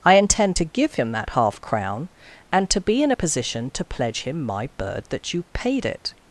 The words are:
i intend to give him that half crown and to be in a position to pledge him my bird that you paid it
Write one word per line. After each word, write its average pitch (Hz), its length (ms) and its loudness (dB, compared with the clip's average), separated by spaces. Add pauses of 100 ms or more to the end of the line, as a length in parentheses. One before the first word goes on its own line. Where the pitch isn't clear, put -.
i 185 120 8
intend 202 420 4
to 175 100 2
give 262 300 0
him 117 160 0
that 113 200 -4
half 110 300 2
crown 107 480 -4 (420)
and 190 180 2
to - 120 0
be 233 220 2
in 285 80 2
a 254 60 4
position 123 560 -4
to - 140 -6
pledge - 380 -4
him 147 220 -6
my 104 320 -4
bird 98 320 -6
that - 240 -6
you 175 200 -4
paid 254 320 -2
it - 300 -6 (160)